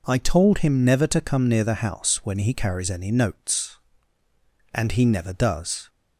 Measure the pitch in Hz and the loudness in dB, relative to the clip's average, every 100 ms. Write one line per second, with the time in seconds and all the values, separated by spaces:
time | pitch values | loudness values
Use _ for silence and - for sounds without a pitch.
0 | - 127 - 175 202 196 156 135 123 131 | -2 0 4 4 4 4 2 4 4 4
1 | 151 165 - 135 123 113 107 104 110 82 | 2 0 0 0 2 2 0 -2 -4 -4
2 | - - 110 98 101 131 98 90 90 87 | -6 -4 -4 -2 -2 -2 -2 -2 -6 -6
3 | 95 120 107 - - - - - _ _ | -2 0 0 -4 -8 -6 -8 -16 _ _
4 | _ _ _ _ _ _ _ - 113 101 | _ _ _ _ _ _ _ -6 -2 2
5 | 123 101 92 92 120 80 87 - - _ | 2 2 -4 -2 -2 -2 -8 -12 -14 _
6 | _ | _